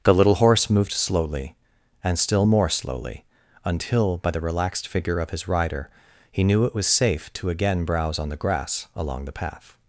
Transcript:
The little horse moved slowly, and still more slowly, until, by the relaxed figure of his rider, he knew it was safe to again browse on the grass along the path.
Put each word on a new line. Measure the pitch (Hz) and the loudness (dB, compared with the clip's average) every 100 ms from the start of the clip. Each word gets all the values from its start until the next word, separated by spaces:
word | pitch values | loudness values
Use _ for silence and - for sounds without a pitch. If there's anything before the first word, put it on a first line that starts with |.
The | - | 6
little | 92 101 | 6 6
horse | 98 117 110 - | 6 6 4 4
moved | 104 98 | 2 2
slowly, | - - 87 80 71 65 _ _ _ _ _ | -4 -2 -2 -2 -6 -8 _ _ _ _ _
and | 90 87 | -4 -2
still | - 104 104 | 0 2 4
more | 107 87 | 4 2
slowly, | - - 64 60 - _ _ _ _ 90 | -2 -6 -8 -8 -12 _ _ _ _ -4
until, | 85 - 120 104 87 | -4 0 0 2 0
by | - | -2
the | 80 | -2
relaxed | 82 85 90 - - | -2 -2 -2 -4 -6
figure | 95 87 85 | -4 -2 -4
of | 80 | -4
his | 80 - | -8 -2
rider, | 90 82 71 67 _ _ _ _ | -2 0 -4 -10 _ _ _ _
he | - | 0
knew | 95 104 | 4 4
it | 120 | 2
was | 107 95 | -2 -2
safe | - 120 76 - | 0 0 0 -6
to | - 92 | -6 -6
again | 85 101 90 | -2 0 0
browse | 85 82 80 78 | 0 -2 -2 -4
on | 76 | -6
the | 73 | -4
grass | 95 82 65 - - - | -2 -2 -4 -8 -10 -8
along | 76 65 69 | -6 -6 -8
the | |
path. | - 82 - - _ | -8 -10 -10 -20 _